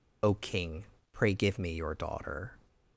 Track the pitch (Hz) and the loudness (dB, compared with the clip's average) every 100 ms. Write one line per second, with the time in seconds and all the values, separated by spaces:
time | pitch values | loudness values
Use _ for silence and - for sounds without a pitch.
0 | _ _ 104 101 - 95 87 80 - - | _ _ 2 2 0 -4 -4 -6 -12 -20
1 | _ - 110 95 101 - 90 80 80 78 | _ 2 2 4 2 2 -2 -2 -4 -4
2 | 76 - - 71 104 - _ _ _ | -4 -4 -6 -8 -8 -14 _ _ _